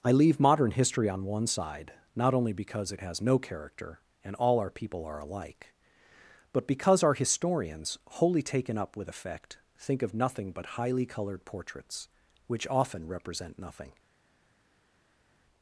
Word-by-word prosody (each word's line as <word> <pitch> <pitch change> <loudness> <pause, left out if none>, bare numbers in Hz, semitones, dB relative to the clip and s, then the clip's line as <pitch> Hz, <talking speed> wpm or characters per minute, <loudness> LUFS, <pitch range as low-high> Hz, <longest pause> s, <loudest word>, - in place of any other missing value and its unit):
I 120 - +4
leave 150 +3 +7
modern 140 -4 +7
history 125 -2 +3
on 95 -1 -4
one 105 +3 -2
side, - - -3 0.2
not 125 +3 +4
only 120 -4 +2
because 105 0 -5
it 100 - -10
has 90 -2 -6
no 130 +4 +5
character 75 - -11 0.2
and 100 +1 -9
all 120 +2 +4
our 100 -5 -2
people 90 -7 -9
are 75 -1 -9
alike, 75 0 -12 0.8
but - - +1
because 180 +7 +5
our 150 -2 +7
historians, 130 - 0
wholly 170 -2 +3
taken 125 -5 -2
up 100 - -6
with - - -8
effect, - - -11 0.2
think 135 -2 -2
of 120 -2 -2
nothing 110 -6 -2
but - - -10
highly 125 +1 0
coloured 100 -5 -7
portraits, - - -10 0.4
which 115 -2 -3
often 130 -11 0
represent 90 -1 -9
nothing. - - -14
120 Hz, 155 wpm, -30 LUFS, 100-130 Hz, 0.8 s, leave